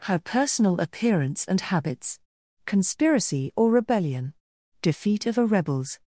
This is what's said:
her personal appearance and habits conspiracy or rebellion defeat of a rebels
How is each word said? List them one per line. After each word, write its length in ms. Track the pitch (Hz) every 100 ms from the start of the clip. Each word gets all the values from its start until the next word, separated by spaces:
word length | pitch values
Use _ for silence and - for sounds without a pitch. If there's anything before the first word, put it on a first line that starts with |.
her 120 | - 180
personal 640 | - 247 277 - 202 170
appearance 640 | 170 - 233 185 135 143
and 160 | - 185
habits 560 | - 180 147 127 - - _ _ _ _
conspiracy 880 | - 202 185 - 311 285 - 139 135
or 140 | - 226
rebellion 640 | 240 233 226 160 127 131 - _ _ _ _
defeat 460 | 165 151 208 208 226
of 100 | 233
a 80 |
rebels 540 | 233 208 151 135 135 - _ _